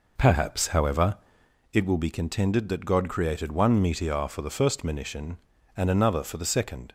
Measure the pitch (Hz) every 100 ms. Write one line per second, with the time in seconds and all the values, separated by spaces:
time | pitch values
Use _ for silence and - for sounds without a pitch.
0 | _ - 131 82 - - - 82 73 71
1 | 90 - _ _ _ _ _ 113 95 87
2 | 82 - 82 - 98 110 104 90 - 92
3 | 90 - 82 78 78 76 110 113 92 80
4 | 82 73 71 - 76 - 139 - 82 73
5 | 65 71 76 87 _ _ _ - 92 92
6 | 113 82 67 80 87 131 - 67 62